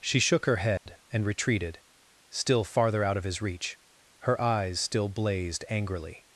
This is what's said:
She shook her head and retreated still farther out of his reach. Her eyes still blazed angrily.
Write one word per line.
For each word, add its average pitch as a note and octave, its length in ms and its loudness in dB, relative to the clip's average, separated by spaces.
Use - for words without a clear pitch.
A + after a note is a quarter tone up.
She - 160 2
shook - 280 2
her B2+ 80 4
head G2 420 -2
and A2 140 0
retreated G2 520 0
still A#2+ 320 2
farther A2 400 2
out G2 140 2
of F#2 60 -2
his F#2+ 180 -4
reach. F#2 360 -6
Her B2 200 2
eyes G#2 380 0
still G#2 300 0
blazed F#2+ 600 -2
angrily. F#2+ 640 -4